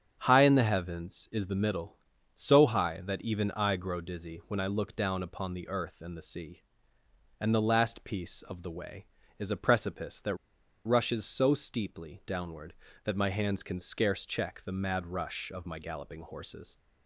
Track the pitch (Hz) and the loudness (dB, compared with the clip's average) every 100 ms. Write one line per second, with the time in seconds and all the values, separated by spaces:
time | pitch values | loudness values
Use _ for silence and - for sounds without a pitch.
0 | _ _ - 131 143 139 110 98 90 85 | _ _ 6 8 10 8 6 2 0 -6
1 | 87 - - 110 95 98 107 92 85 _ | -6 -10 -6 -4 -2 0 0 -2 -6 _
2 | _ _ _ - - 143 147 110 87 87 | _ _ _ -10 8 8 8 4 0 -2
3 | 92 95 113 104 104 - 104 95 92 87 | -4 -4 -2 0 0 2 0 0 -2 -4
4 | 85 87 82 82 - 101 98 101 101 - | -4 -8 -8 -12 -6 -2 0 -2 -2 -2
5 | 101 92 90 - 95 90 - 92 85 _ | -2 -2 -6 -6 -6 -6 -6 -6 -6 _
6 | 85 82 - - 78 85 _ _ _ _ | -10 -10 -10 -10 -10 -14 _ _ _ _
7 | _ _ _ _ 107 110 107 113 113 - | _ _ _ _ 2 4 4 4 2 -2
8 | - 98 87 - - 87 87 85 82 95 | -6 -6 -6 -10 -10 -10 -8 -8 -10 -12
9 | - _ _ _ 101 101 - 120 101 - | -18 _ _ _ -4 0 4 4 2 -6
10 | 76 - 104 92 _ _ _ _ 113 120 | -10 -6 -4 -6 _ _ _ _ 2 2
11 | - 117 - - 135 147 - 120 98 - | 2 -4 -4 2 2 2 -2 -4 -6 -8
12 | 80 92 - 92 87 78 80 - - - | -14 -14 -6 -4 -4 -10 -14 -18 -20 -8
13 | - 98 98 95 104 98 - 90 - - | -4 0 0 2 0 -2 -2 -6 -6 0
14 | 107 98 - - 87 - - 95 95 92 | 0 0 -4 -4 -4 -6 -6 -4 -2 -2
15 | 87 90 82 - - 92 85 80 80 78 | -2 -6 -6 -8 -8 -8 -8 -8 -8 -8
16 | 71 80 78 71 - - - - _ _ | -10 -12 -12 -12 -12 -12 -16 -20 _ _